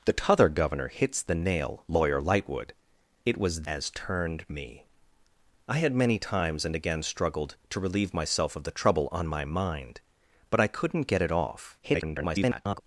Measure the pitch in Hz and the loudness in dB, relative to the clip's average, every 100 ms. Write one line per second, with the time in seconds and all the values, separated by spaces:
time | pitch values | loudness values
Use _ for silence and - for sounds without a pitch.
0 | - - - 196 95 78 76 73 65 - | 2 2 4 6 6 6 0 0 -6 -2
1 | 135 - - 85 87 85 67 - - 82 | -2 -2 -2 0 2 0 -2 -6 0 2
2 | 76 71 76 101 - 69 - - _ _ | 4 2 2 2 2 -8 -8 -18 _ _
3 | _ _ 120 104 95 82 78 76 - - | _ _ -2 0 0 -2 -4 -6 -6 -8
4 | - 92 82 82 - 73 69 58 - _ | -4 -2 -2 -4 -8 -10 -10 -14 -20 _
5 | _ _ _ _ _ _ - 143 160 127 | _ _ _ _ _ _ -4 0 2 2
6 | 120 110 - 98 82 78 82 80 85 80 | 2 2 0 0 0 -2 -4 -2 -2 -2
7 | 76 - 85 78 73 - _ 104 95 98 | -4 -2 -2 -2 -6 -8 _ -4 0 0
8 | 98 85 76 - 78 80 76 - 110 80 | 0 -2 -2 0 0 -2 -8 2 4 4
9 | 69 87 82 76 71 85 95 76 62 - | 0 -2 -2 -4 -2 -2 -2 -4 -10 -18
10 | _ _ _ _ _ - 110 - 165 170 | _ _ _ _ _ 2 2 0 -2 -2
11 | 135 92 85 82 76 - - - - 143 | 0 0 2 0 -2 -6 -18 -20 -2 -2
12 | 80 76 80 80 123 - 101 101 | -2 -4 -2 2 2 0 -4 -6